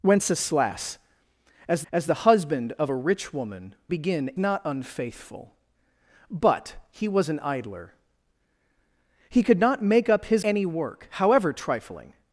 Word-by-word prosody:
Wenceslas, 195 -3 +2 0.7
as 170 -1 0
as 170 0 -1
the 165 - +2
husband 160 - +3
of 150 -2 -1
a 135 - -1
rich 195 +8 -2
woman, 100 -8 -9
begin 170 -5 -3
not 195 +1 0
unfaithful, 130 -4 -9 0.8
but - - +1
he 215 - -5
was 195 -5 +1
an 150 -2 -3
idler; 130 -8 -7 1.4
he 245 -2 +4
could 235 - +5
not 240 0 +3
make 225 +3 +4
up 210 - +4
his 220 -1 +2
any 205 -2 +1
work, 165 -2 -6
however 200 +8 +4
trifling. - - -7
175 Hz, 130 wpm, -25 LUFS, 145-205 Hz, 1.4 s, could